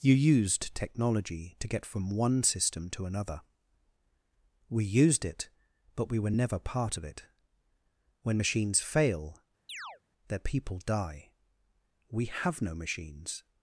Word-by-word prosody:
"You 135 -1 +9
used 130 -9 +5
technology 95 -8 -3
to - - -5
get 115 -1 -4
from 95 -4 -5
one 120 +5 +2
system 90 -6 +3
to 95 +1 -7
another." 90 -5 -6 1.3
"We 115 -1 0
used 130 +7 +6
it, - - -6 0.5
but - - -3
we 115 - 0
were 105 0 0
never 120 +1 +1
part 120 -7 -3
of 85 - -10
it. 75 - -14 0.9
When 110 -1 0
machines 105 -1 +3
fail, 85 - +1 0.9
their - - -5
people 105 -9 -4
die. 95 -7 -4 0.8
We 115 +2 -2
have 155 +6 -3
no 85 -7 -3
machines." 80 -2 -7
105 Hz, 130 wpm, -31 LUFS, 90-120 Hz, 1.3 s, You